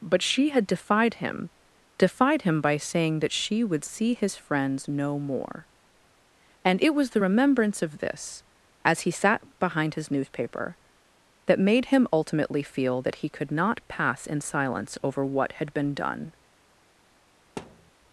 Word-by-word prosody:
But 185 -4 +1
she 270 +3 +4
had 250 -7 +2
defied 210 +5 +2
him, - - -6 0.5
defied 255 - +4
him 160 -5 +1
by 150 0 +3
saying 160 0 -1
that 155 - -1
she 220 +3 0
would 155 -10 -2
see 230 +2 -1
his 205 -4 -2
friends 135 -1 -2
no 145 0 -2
more; 140 -2 -7 1.0
and 185 0 +3
it 315 - +5
was 285 -4 +1
the 220 - +1
remembrance 220 +1 +3
of 165 -3 -4
this, - - -7 0.4
as 165 - +5
he 180 - -1
sat 200 +5 +3 0.2
behind 155 -4 -1
his 155 -2 -7
newspaper, 135 -4 -5 0.7
that - - +6
made 225 +6 +4
him 270 -3 +5
ultimately 155 -2 0
feel 130 -3 -2
that 130 - -5
he 155 - -2
could 150 -1 -7
not 160 +3 0
pass - - -2
in 150 -2 -4
silence 140 -4 -3
over 140 0 -2
what 135 -1 -1
had 155 -2 -7
been 145 -1 -1
done. - - -6
160 Hz, 155 wpm, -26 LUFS, 145-215 Hz, 1.0 s, that